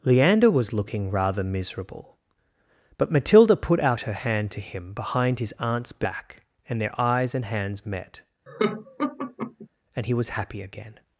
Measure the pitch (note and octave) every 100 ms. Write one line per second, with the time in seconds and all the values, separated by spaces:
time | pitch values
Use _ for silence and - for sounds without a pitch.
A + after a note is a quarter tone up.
0 | C3 B2+ D3 G#3+ A#3 D3+ A2+ G#2+ G2+ G#2+
1 | F#2+ G2 F#2+ F#2+ F#2+ F#2+ F2+ - F#2+ -
2 | - _ _ _ _ _ _ _ _ -
3 | - D3+ - G#3+ A3 G3 - E3+ D3 A#2
4 | - G2+ B2 A2 G#2 - - F#2 F2 G2
5 | G#2+ B2+ B2 B2 A2 - A#2 A#2+ A#2+ -
6 | G2 - - - _ _ - A#2 G#2+ -
7 | A#2+ B2 B2+ C3 G#2+ A2 G2 G2+ G#2+ F#2+
8 | - - _ _ - - G#3+ - - -
9 | C#4 - C4+ - A#3 _ - _ _ -
10 | A2+ A#2+ A#2 - F#2+ G#2 F#2+ - A2 A2+
11 | _